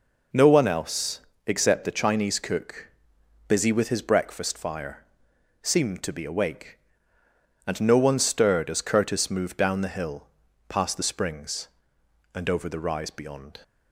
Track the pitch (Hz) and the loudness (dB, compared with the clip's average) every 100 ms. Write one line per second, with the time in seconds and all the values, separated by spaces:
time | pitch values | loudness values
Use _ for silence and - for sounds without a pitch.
0 | _ _ _ 127 147 147 117 82 78 - | _ _ _ 6 8 8 6 0 -4 -6
1 | - - _ _ - 98 - 92 101 - | -6 -8 _ _ -4 2 2 2 0 0
2 | 110 107 101 - - 87 - - - _ | 0 2 0 -4 -4 -4 -4 -18 -20 _
3 | _ _ _ _ _ 104 110 110 113 113 | _ _ _ _ _ 2 4 2 0 -2
4 | - 101 - - 87 - 87 78 69 - | 2 2 2 -8 -8 -6 -6 -6 -10 -12
5 | _ _ _ _ _ _ - 175 123 90 | _ _ _ _ _ _ -2 0 0 -4
6 | - 78 76 85 90 73 - - _ _ | -8 -8 -6 -2 -2 -2 -18 -20 _ _
7 | _ _ _ _ _ _ - 92 110 123 | _ _ _ _ _ _ -8 -2 4 6
8 | 135 135 - - 107 90 78 80 - 107 | 6 2 -2 2 4 4 -2 -6 0 0
9 | 98 95 - 95 90 - 95 95 95 98 | 2 -4 -4 -4 -6 -2 -2 0 -4 -6
10 | 82 71 _ _ _ _ _ 101 92 - | -8 -8 _ _ _ _ _ -2 -2 -4
11 | - - 92 76 76 - - _ _ _ | -6 -4 -6 -6 -12 -12 -12 _ _ _
12 | _ _ _ 95 90 87 87 82 82 78 | _ _ _ -8 -2 -2 -4 -6 -4 -4
13 | 78 - 73 71 69 - _ _ _ | -6 -12 -14 -14 -16 -20 _ _ _